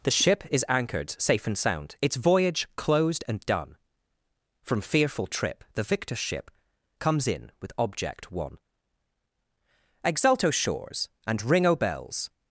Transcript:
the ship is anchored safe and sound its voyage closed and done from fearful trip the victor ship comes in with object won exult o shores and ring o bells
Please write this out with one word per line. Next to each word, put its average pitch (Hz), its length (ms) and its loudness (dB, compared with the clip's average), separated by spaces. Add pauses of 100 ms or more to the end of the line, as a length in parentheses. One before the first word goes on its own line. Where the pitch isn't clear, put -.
the 131 80 2
ship - 380 2
is 127 180 0
anchored 117 440 -2 (100)
safe 117 240 2
and 104 120 0
sound 78 440 -2
its 139 140 0
voyage 175 600 2
closed 160 520 2
and 107 200 -4
done 78 300 -2 (880)
from 113 180 0
fearful 147 460 0
trip - 460 -6
the 110 100 -4
victor - 320 -4
ship - 360 -8 (480)
comes 156 280 0
in 69 240 -4 (100)
with - 180 -12
object 98 520 -4
won 80 280 -6 (1500)
exult 247 400 4
o 160 60 4
shores - 580 -4 (180)
and 110 160 0
ring 175 220 4
o 175 100 6
bells 78 540 -4 (220)